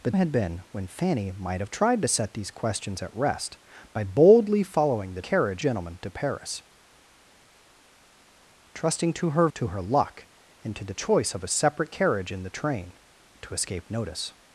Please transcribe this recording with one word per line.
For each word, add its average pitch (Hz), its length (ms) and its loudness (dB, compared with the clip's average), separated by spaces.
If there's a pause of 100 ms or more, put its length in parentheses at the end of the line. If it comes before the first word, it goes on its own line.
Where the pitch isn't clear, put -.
The - 100 0
had 180 180 4
been 90 400 0
when 95 160 -6
Fanny 120 440 -2
might 92 280 -6
have 101 100 -4
tried 226 320 2
to 123 60 0
set - 260 0
these 101 160 -8
questions - 540 -4
at - 120 -12
rest 113 420 -2 (360)
by 110 100 -2
boldly 202 600 8
following 117 500 0
the 92 80 -6
carriage 113 420 0
gentlemen 87 420 -2
to 101 80 -8
Paris; - 540 -6 (2000)
trusting 165 380 0
to 165 180 -2
her 165 240 4
to 117 120 -2
her 87 140 -6
luck, - 460 0 (360)
and 107 120 -6
to - 80 -10
the 98 100 -8
choice 170 400 0
of 92 100 -6
a 92 100 -6
separate 151 380 0
carriage 110 420 0
in 95 100 -6
the 92 80 -8
train, 117 480 -6 (420)
to - 140 -10
escape - 360 -6
notice. 107 440 -6 (200)